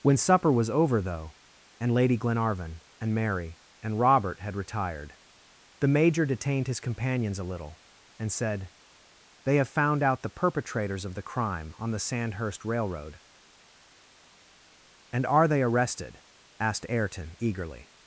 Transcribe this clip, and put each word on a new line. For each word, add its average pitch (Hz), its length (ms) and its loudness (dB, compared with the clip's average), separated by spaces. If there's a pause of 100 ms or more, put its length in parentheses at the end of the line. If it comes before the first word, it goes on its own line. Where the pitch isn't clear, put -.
When 139 140 6
supper 175 340 4
was 117 200 4
over, 131 280 4
though, 85 360 -6 (440)
and 120 120 0
Lady 123 260 4
Glenarvan, 107 640 -2 (180)
and 110 140 -2
Mary, 95 460 -2 (240)
and 107 160 -2
Robert 117 400 4
had 98 160 -8
retired, 90 600 -6 (640)
the 143 80 2
Major 156 380 4
detained 135 400 0
his 131 140 -4
companions 117 580 -2
a 95 60 -6
little, 82 380 -8 (360)
and 110 140 -4
said, 104 400 -4 (720)
"They 143 140 4
have 139 120 2
found 147 320 2
out 135 220 2
the - 120 -6
perpetrators 104 720 -2
of 92 80 -6
the 98 80 -8
crime 87 560 -4
on 113 140 -4
the 107 80 -2
Sandhurst 110 680 -4
railroad." 92 540 -4 (1900)
"And 123 160 0
are 156 220 4
they 147 120 2
arrested?" 117 600 0 (400)
asked 110 280 -2
Ayrton, 95 520 -4
eagerly. 87 500 -6 (160)